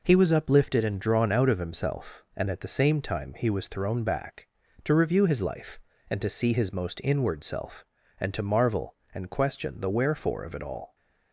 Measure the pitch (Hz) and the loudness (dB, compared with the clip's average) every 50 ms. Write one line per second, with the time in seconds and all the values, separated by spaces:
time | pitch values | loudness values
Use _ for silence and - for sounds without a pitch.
0 | _ - 180 185 190 165 165 156 - - 135 143 139 - - 120 110 107 101 92 | _ 6 6 6 6 4 4 2 4 6 6 6 6 6 2 2 2 2 -2 -2
1 | - 113 113 113 113 107 95 120 135 131 113 90 87 82 80 - - 78 - - | 0 2 2 4 4 4 4 4 4 4 2 0 -2 -4 -4 -4 -4 -4 -4 -6
2 | - - - - _ _ _ - 98 98 90 - - 101 - - 135 147 156 147 | -10 -16 -20 -20 _ _ _ -4 -2 -2 -2 -4 -4 -4 0 2 2 2 2 0
3 | 139 - 98 73 69 67 69 - 120 113 101 98 - - - 95 95 101 113 120 | -2 -2 -4 -4 -4 -8 -8 -2 0 0 0 0 -4 -4 -6 -4 -2 -2 -2 0
4 | 113 107 85 - - - _ - - _ _ _ _ _ _ - - - 151 160 | 0 0 -2 -2 -4 -12 _ -18 -20 _ _ _ _ _ _ -12 0 2 4 4
5 | 165 151 170 196 202 175 147 113 95 76 - - - - - - - _ _ _ | 4 4 4 2 4 4 2 0 0 -4 -4 -6 -12 -16 -18 -20 -20 _ _ _
6 | _ - 107 98 113 101 - - - 120 113 123 110 90 - 92 90 87 - - | _ -6 -4 -2 -2 -2 -2 0 0 2 2 2 0 -2 -2 -4 -4 -4 -6 -4
7 | - 127 143 143 127 104 80 73 - - - - - - - - - _ _ _ | -2 0 0 2 0 0 -2 -2 -6 -6 -6 -6 -8 -8 -14 -18 -20 _ _ _
8 | _ _ _ - - 104 - - 101 101 104 113 123 120 107 87 57 - _ _ | _ _ _ -6 -6 -4 -4 -4 -2 0 2 2 2 2 2 -2 -4 -6 _ _
9 | _ _ - 95 92 90 - - 135 139 - - - - - 98 98 95 101 113 | _ _ -10 -10 -10 -6 -2 -2 -2 -2 -2 -6 -8 -8 -6 -4 -4 -2 0 0
10 | 131 147 151 - - - 57 50 50 - - - - 69 65 58 - - _ _ | 0 0 -2 -2 -2 -4 -4 -4 -8 -8 -10 -8 -8 -8 -8 -10 -12 -14 _ _
11 | _ _ _ _ _ _ | _ _ _ _ _ _